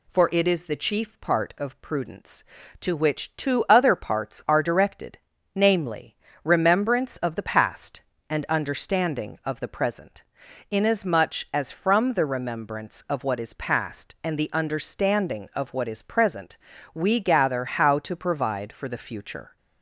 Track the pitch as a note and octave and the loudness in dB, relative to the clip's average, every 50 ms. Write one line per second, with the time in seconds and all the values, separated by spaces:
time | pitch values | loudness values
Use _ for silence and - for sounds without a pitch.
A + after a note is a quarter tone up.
0 | _ - - F#3+ F3 E3 F3 E3+ E3 F3 F3 E3 - - D3+ C#3+ - - G#3 G#3 | _ -2 2 2 2 4 2 0 2 2 0 0 -2 -6 -6 -2 -2 -2 -2 -2
1 | A3+ - - _ - - C#3 A2 G2+ - - - D3 C#3 - _ - - D#3 C#3+ | -4 -6 -10 _ -2 -2 0 0 0 -4 -6 -8 -8 -8 -8 _ -8 -6 -4 -4
2 | B2 - F#2+ G2 _ - - - - _ - - - - - - - F#3 E3+ C#3+ | -4 -6 -12 -14 _ -8 -8 -8 -8 _ -20 -20 -20 -20 -10 -6 -4 -4 0 2
3 | D#3 D3+ C#3 - - - _ - - C4+ B3+ B3 - - G#3+ A#3+ B3+ B3+ F#3 - | 2 0 2 0 -6 -6 _ -2 0 2 2 0 6 6 6 8 8 6 2 2
4 | - - G#2+ G#2+ G#2+ _ - - - - D3+ D3+ D3 C3 - F#3 G3 G3+ - - | 0 -2 -2 -2 -2 _ -8 -6 0 2 2 2 2 2 2 2 2 0 -2 -10
5 | C2 B1+ - _ _ _ _ _ _ _ _ F#3+ G3 G3+ G3 F3 D3+ B2 G#2+ - | -14 -14 -14 _ _ _ _ _ _ _ _ 2 4 4 4 4 0 -4 -8 -10
6 | - A#2 _ _ _ - - _ _ D#3 E3+ E3+ E3 E3 F3+ G3 G3+ G#3+ A#3+ B3 | -12 -18 _ _ _ -20 -20 _ _ 2 2 4 6 4 4 4 2 2 0 0
7 | C4 - - - - E3+ E3 - - - - E3 A#2+ F#2 - - - - - - | 0 -2 -2 -2 -2 -4 -4 -4 -8 2 2 4 2 2 -2 -6 -6 -6 -6 -10
8 | _ _ _ _ _ _ D#3 D#3 D3 - D#3+ D#3 D3 C#3 C#3+ - - - G3 F#3 | _ _ _ _ _ _ -4 -4 0 0 0 0 0 -2 -2 -2 0 0 0 0
9 | F3+ E3+ D3 A#2+ G#2+ G#2 G2+ - _ C3+ B2+ - B2+ A2 - - C#3+ A#2+ - - | 0 0 -2 -4 -6 -8 -10 -8 _ -8 -6 -6 -8 -10 -4 -2 -2 -2 -2 -6
10 | D2 - _ - _ _ _ _ - - - - - _ G3+ G3 G#3 A3 A3+ G3+ | -16 -18 _ -20 _ _ _ _ -20 -20 -20 -20 -10 _ -2 0 2 2 0 0
11 | - F#3 E3 D#3+ D#3+ - - - - _ - D3 C3+ - - - - F#3+ G3 G#3+ | 0 2 2 2 2 2 0 -8 -8 _ -4 -2 -2 -2 -6 -2 0 2 2 4
12 | A#3+ C4 A#3 F#3+ D#3+ C#3 C3+ B2+ B2+ B2 A#2 A2+ A2 G2+ A2 A2 A2 G#2 - - | 2 0 0 0 0 0 -2 -4 -4 -4 -6 -6 -8 -8 -8 -10 -8 -8 -8 -8
13 | - - D3 C3+ C#3 C3+ B2+ A#2 A#2 - - - - - D#3 B2 G2+ F2 - - | -4 -4 -4 -2 0 -2 -2 -2 -4 -6 -8 -8 -2 0 0 0 0 -4 -6 -8
14 | - _ - _ - D#3+ D#3 D3 D3+ - - D#3+ D#3+ D3+ D3+ D3+ - - - - | -8 _ -12 _ -6 -4 -2 -2 -4 -2 -2 -4 -2 -2 -2 -2 -2 -4 -2 0
15 | G3+ F#3+ G3+ G#3 G3 D#3 A#2 G#2+ G2 - _ C3+ C#3 - - C3 A#2+ A2+ A2 - | 0 2 2 0 0 -2 -4 -8 -8 -8 _ -6 -6 -4 -4 -4 -4 -2 -4 -8
16 | - - - A#3 A#3 G3+ B2+ G2+ F#2 - - _ _ - - - - - _ D#3+ | -8 -2 2 2 2 2 0 -4 -10 -10 -14 _ _ -20 -20 -20 -20 -14 _ -2
17 | E3 G#3 A3+ A#3+ F#3+ - E3 D3 C3+ C3 B2+ B2 B2+ - - - E3 D3 C#3+ D3 | 0 2 0 2 2 4 4 4 4 4 0 -2 -4 -4 0 2 4 4 4 2
18 | - - F3+ - - F3+ E3+ C#3+ C3 A2 G#2 G2 G2+ G#2+ - - - B2 A#2+ A2+ | 0 -4 -8 -4 -2 -2 -2 0 -2 -2 -2 -4 -8 -10 -10 -10 -8 -8 -8 -8
19 | - - A#2+ G#2 - - - - - - _ _ _ _ _ _ | -8 -10 -10 -10 -10 -10 -12 -12 -14 -16 _ _ _ _ _ _